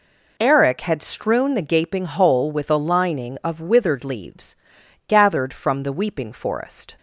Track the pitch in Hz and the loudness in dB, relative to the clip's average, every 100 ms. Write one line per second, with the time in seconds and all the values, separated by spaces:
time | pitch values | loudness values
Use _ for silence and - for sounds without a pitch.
0 | _ _ _ _ 240 294 143 127 - 160 | _ _ _ _ 4 6 4 2 -2 -2
1 | - - 214 233 277 254 151 160 165 190 | -2 -4 0 0 2 -2 2 0 0 -4
2 | 180 147 180 127 147 147 143 151 151 180 | -4 2 4 4 0 -2 0 0 2 0
3 | 180 147 120 135 165 160 165 240 190 135 | 0 -2 -6 -6 -6 -6 2 2 2 -2
4 | 135 117 76 - - - _ _ _ _ | -4 -8 -10 -10 -12 -12 _ _ _ _
5 | - 208 208 165 131 - 151 135 139 139 | 2 4 4 2 -4 -4 -2 -2 -4 -4
6 | 208 - 113 - 110 67 50 - - - | -6 -6 -10 -6 -6 -6 -6 -8 -8 -16